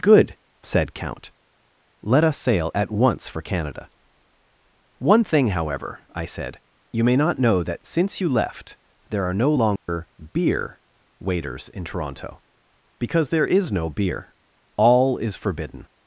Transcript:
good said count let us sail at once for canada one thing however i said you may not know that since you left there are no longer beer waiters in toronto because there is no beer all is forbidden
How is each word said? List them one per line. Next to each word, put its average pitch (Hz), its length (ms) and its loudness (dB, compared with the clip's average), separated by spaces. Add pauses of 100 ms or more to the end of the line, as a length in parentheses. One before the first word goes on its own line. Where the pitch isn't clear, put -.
good 190 340 6 (280)
said - 320 -2
count - 360 -10 (680)
let 127 220 2
us 160 120 2
sail 87 380 0
at 104 160 -2
once 113 380 0
for 80 160 -8
canada 80 440 -6 (1080)
one 202 260 4
thing 139 260 2
however 80 520 -4 (140)
i 85 100 -4
said 67 340 -8 (320)
you 113 120 0
may 123 120 4
not 147 240 0
know 107 220 4
that - 240 -6
since - 340 -2
you 180 120 -2
left - 480 -4 (320)
there 101 160 0
are 90 80 0
no 127 200 2
longer 104 540 0 (280)
beer 107 460 -2 (380)
waiters 78 520 -4
in 90 140 -8
toronto 73 580 -8 (580)
because 151 300 -2
there 156 160 2
is 180 260 2
no 82 180 0
beer 82 460 -4 (400)
all 123 420 4
is 104 180 -4
forbidden 80 520 -6 (180)